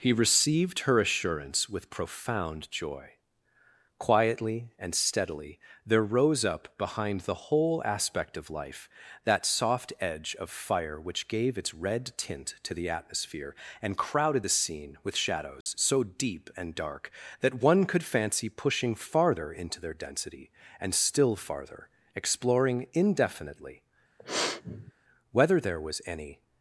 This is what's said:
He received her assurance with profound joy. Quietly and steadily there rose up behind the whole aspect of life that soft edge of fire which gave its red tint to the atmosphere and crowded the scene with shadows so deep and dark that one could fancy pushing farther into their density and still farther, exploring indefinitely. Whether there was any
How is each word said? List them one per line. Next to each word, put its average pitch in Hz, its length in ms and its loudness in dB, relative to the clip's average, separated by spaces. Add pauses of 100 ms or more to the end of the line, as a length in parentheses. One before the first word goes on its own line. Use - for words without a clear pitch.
He 123 120 6
received 151 720 4
her 123 120 8
assurance 80 680 0
with 98 220 -6
profound 85 800 -4
joy. 69 460 -8 (840)
Quietly 113 800 2
and 90 160 -6
steadily 76 640 -2 (260)
there 110 180 4
rose 123 400 4
up 85 360 -4
behind 101 420 -2
the - 300 -4
whole 160 340 2
aspect 101 500 -2
of 78 140 -10
life 71 400 -10 (360)
that 101 200 4
soft - 540 2
edge 78 400 -4
of 95 100 -6
fire 80 500 -2
which 87 280 -6
gave 117 280 0
its - 200 -6
red 113 420 -4
tint - 460 -8
to - 100 -8
the 85 160 -2
atmosphere 78 680 -6 (240)
and 101 160 -4
crowded 147 520 2
the 95 60 -4
scene 73 520 -2
with - 140 -4
shadows 73 640 -4
so 135 240 2
deep 95 520 -6
and 85 200 -6
dark 76 340 -6 (300)
that 127 240 0
one 180 220 8
could 175 180 0
fancy 107 460 0
pushing - 440 0
farther 107 580 2
into 82 300 -8
their 80 140 -6
density - 560 -10 (280)
and 92 140 -2
still 127 420 4
farther, - 540 -10 (240)
exploring 123 800 2
indefinitely. 131 880 0 (1500)
Whether 160 300 6
there 87 200 -2
was 78 260 -6
any 78 340 -10 (200)